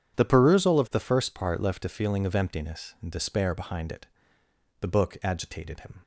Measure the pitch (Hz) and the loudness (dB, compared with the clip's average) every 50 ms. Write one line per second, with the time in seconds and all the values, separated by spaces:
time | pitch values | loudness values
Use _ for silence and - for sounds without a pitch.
0 | _ _ _ - 120 - 135 127 127 147 185 196 - 190 170 151 123 - - 113 | _ _ _ 0 2 6 6 6 8 8 6 6 4 4 4 4 2 2 -2 -4
1 | - - 127 131 - - _ - 95 90 85 - - 98 92 - - 90 - - | 0 2 0 0 0 -2 _ -6 -4 -2 -2 0 0 -2 -2 -2 -8 -10 -6 -4
2 | 104 104 101 98 98 92 92 101 95 90 - 80 76 78 80 - - - - _ | -2 -2 0 0 -2 0 0 0 -2 -2 -4 -6 -8 -8 -10 -12 -14 -20 -18 _
3 | - 85 85 85 - - - 107 98 92 85 - - - 92 85 80 78 - - | -12 -10 -8 -8 -8 -4 -2 -2 0 0 -2 -4 -8 -8 -6 -6 -6 -8 -10 -12
4 | - _ _ _ _ _ _ _ _ _ _ _ _ _ _ _ - 92 92 104 | -14 _ _ _ _ _ _ _ _ _ _ _ _ _ _ _ -6 0 2 2
5 | 92 - - - - 98 92 87 - _ - 82 82 80 78 - - - - 90 | 2 2 -2 -6 -4 -4 -4 -4 -6 _ -12 -14 -12 -12 -14 -14 -16 -20 -20 -20
6 | _ | _